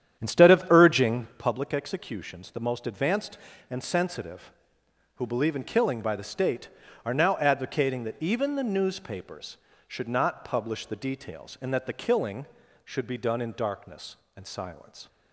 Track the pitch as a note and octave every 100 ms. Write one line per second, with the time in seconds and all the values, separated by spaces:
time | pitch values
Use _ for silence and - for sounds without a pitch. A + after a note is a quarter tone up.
0 | _ _ A2 - F3 F3+ - E3+ E3+ C3
1 | A#2 A#2+ A2 - B2+ A2+ C#3+ C#3+ - F#3
2 | - G#2 - F2 F#2 A#2 A#2+ A#2+ A#2+ G#2
3 | C#3+ G3+ - - - - _ B2+ - F3
4 | F3+ - E2+ F2+ - _ _ _ _ _
5 | _ _ A#2+ A#2+ D3+ C#3+ A#2+ A3+ A#3+ A#2
6 | G#2+ G2+ G2+ - F#3 A#2+ - - - -
7 | - C3 F3 F#3+ D3 C3 B2+ - C3+ C3
8 | A2+ - D#3+ A#3 C#4+ C#4+ A#3+ G3 F#3+ F3+
9 | - G2 - D#2 - - _ _ _ -
10 | A#2+ B2 D3 - - B2 A2 A2 - G2+
11 | C3+ C3+ - D#2 - - C3 C3 - -
12 | - A#3 A#2 G#2 D3 - _ _ - -
13 | A#2 B2 A#2 A#2+ A#2 G#2 A2 G2 - D2
14 | - - _ - G2 - F#2 D2+ - -
15 | - _ _